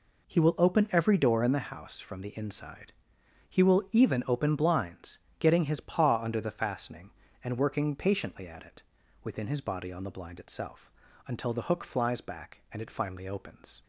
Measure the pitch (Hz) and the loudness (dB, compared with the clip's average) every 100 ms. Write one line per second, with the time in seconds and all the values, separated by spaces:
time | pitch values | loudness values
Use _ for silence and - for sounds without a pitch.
0 | _ _ _ - 160 - 180 196 208 175 | _ _ _ 2 4 4 4 4 4 2
1 | 190 196 135 113 120 139 101 151 151 - | 4 4 4 4 2 0 -4 -12 -12 -16
2 | - 92 101 107 104 - 80 76 - _ | -12 -10 -10 -8 -6 -8 -10 -16 -20 _
3 | _ _ _ _ _ - 185 185 190 220 | _ _ _ _ _ 4 6 4 4 4
4 | 240 127 127 123 147 147 160 156 90 - | 4 4 2 2 2 2 2 2 -2 -10
5 | - - _ _ 160 170 143 151 - - | -18 -18 _ _ 2 4 0 -4 -4 2
6 | 151 113 113 110 107 - 107 98 - 87 | 4 4 0 -4 -4 -4 -4 -4 -10 -12
7 | 95 _ _ _ 120 120 143 - 147 139 | -18 _ _ _ -6 0 0 0 -2 0
8 | 185 208 - - 90 80 - - _ _ | 0 0 -2 -10 -14 -14 -18 -20 _ _
9 | _ _ 113 - 107 147 - 92 90 90 | _ _ -10 -6 -4 -4 -4 -6 -6 -8
10 | 95 92 85 87 - - 101 - - _ | -10 -10 -12 -12 -10 -8 -8 -10 -20 _
11 | _ - - 120 123 117 - 175 - 127 | _ -20 -10 -4 -4 -4 0 -2 0 -2
12 | 120 120 - 85 76 - _ 107 110 - | 0 -2 -6 -12 -14 -20 _ -10 -10 -6
13 | 98 92 92 98 - - - - | -6 -6 -8 -8 -10 -18 -16 -16